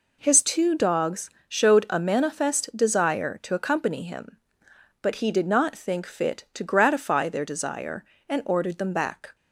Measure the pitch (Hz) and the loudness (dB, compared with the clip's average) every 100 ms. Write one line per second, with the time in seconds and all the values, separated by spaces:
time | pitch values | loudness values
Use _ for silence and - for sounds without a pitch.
0 | _ _ - 285 - - 339 320 190 165 | _ _ 4 4 4 0 0 2 2 2
1 | 160 185 - _ _ - 214 214 208 170 | 0 -4 -12 _ _ 2 6 6 4 -2
2 | 175 220 302 - 294 285 - 220 226 214 | 0 0 0 0 -2 -2 -6 0 2 2
3 | 170 156 143 - - 185 - 302 214 147 | 0 0 -4 -8 -6 -4 0 0 0 -4
4 | 175 64 - _ _ _ _ - _ _ | -8 -12 -14 _ _ _ _ -20 _ _
5 | 202 - 220 185 175 214 285 - - 180 | -4 -2 0 0 2 2 2 -4 -6 -6
6 | 175 - 170 - _ - 190 190 233 285 | -6 -4 -4 -4 _ -12 0 4 4 2
7 | - 147 160 139 147 147 139 - 80 - | 0 0 0 -4 -6 -6 -6 -6 -8 -10
8 | _ _ - 285 - 180 180 170 190 175 | _ _ -6 -6 0 -2 -2 -4 -4 -2
9 | 139 - - _ _ | -4 -6 -20 _ _